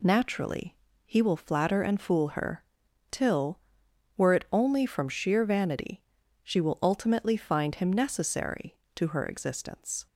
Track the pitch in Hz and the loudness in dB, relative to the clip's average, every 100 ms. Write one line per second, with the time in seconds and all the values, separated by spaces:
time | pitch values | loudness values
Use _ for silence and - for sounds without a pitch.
0 | 180 214 - - 135 - - _ _ _ | 4 4 2 -4 -4 -6 -8 _ _ _
1 | _ 220 220 160 - 151 160 196 196 202 | _ 2 2 0 -2 0 2 0 0 -2
2 | - 170 147 - - 160 _ _ _ _ | 2 2 2 -2 -4 -6 _ _ _ _
3 | _ - 254 156 139 180 _ _ _ _ | _ -2 0 2 -2 -6 _ _ _ _
4 | _ - 185 180 - 202 262 277 262 - | _ 2 4 4 2 2 2 2 0 -2
5 | 135 - 190 208 214 202 185 143 - - | -4 -2 0 2 2 2 0 -2 -6 -12
6 | _ _ _ _ - 185 160 - 180 202 | _ _ _ _ -2 0 2 2 0 2
7 | 226 226 220 220 - 151 147 - 180 196 | 0 0 0 -2 0 0 0 0 0 0
8 | 269 - 160 - - - - _ _ - | 0 -2 -2 -2 -4 -8 -12 _ _ -4
9 | 160 147 - - 139 - - - - - | -2 -2 -4 -6 -8 -8 -12 -14 -10 -10
10 | - | -10